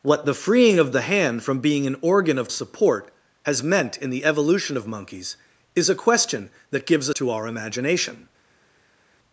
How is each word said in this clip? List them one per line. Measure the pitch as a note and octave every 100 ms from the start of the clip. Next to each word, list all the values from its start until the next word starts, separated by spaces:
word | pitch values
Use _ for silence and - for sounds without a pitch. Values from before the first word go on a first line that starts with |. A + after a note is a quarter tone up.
What | C3+ -
the | C#3+
freeing | C3+ - A#3+ A#3+ F#3
of | C#3+
the | B2+
hand | A#2 G3+ D3+ A#2
from | B2 C3+
being | D3+ C#3+
an | C#3 C3+
organ | E3 G3 E3 C3+
of | A#2
support | - - - G3+ G#2+ - _ _ _
has | - C#3+
meant | D3 F#3+ B2 -
in | C3+
the | B2+
evolution | D3 D3+ D3 F#3+ - C3
of | A2
monkeys | G#2+ F#2+ F#2+ F2+ - _ _ _
is | - F3
a | F#3+
question | - A#3 - A#2+ G2 _ _
that | C#3 -
gives | D#3+ C3+
a |
to | C#3 C3
our | A2 A2+
imagination. | A2+ G#2+ A2 C#3 F3 - - - _ _ _ _ _ _ _ _ _ _